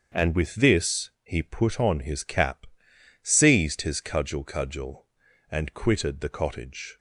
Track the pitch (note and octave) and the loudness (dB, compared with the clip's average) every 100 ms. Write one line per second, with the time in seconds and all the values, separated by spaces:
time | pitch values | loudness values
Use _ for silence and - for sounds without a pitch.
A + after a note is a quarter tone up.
0 | _ E2 E2+ E2+ D#2+ - C#3 E2+ - - | _ 2 2 4 0 4 6 6 2 -6
1 | - _ - E2+ - - A#2 - A#2 D#2 | -8 _ -4 -4 -4 -2 0 2 0 0
2 | C#2 C#2+ - - C#2+ - - - _ _ | -4 -8 -4 0 0 -2 -20 -20 _ _
3 | _ _ - - D3+ A#2+ D#2 - - C#2+ | _ _ 0 4 6 6 2 -4 -6 -6
4 | - D#2+ C#2+ D2 C#2 - C2 C#2 C2 C#2 | -4 -4 -2 -6 -6 -6 -6 -6 -10 -12
5 | _ _ _ _ _ D#2 D#2 - A#2+ G#2+ | _ _ _ _ _ -6 -6 -2 0 2
6 | D2+ C#2 D2 - D2+ - B1 - - - | -2 -4 -8 -4 -4 -4 -14 -14 -16 -16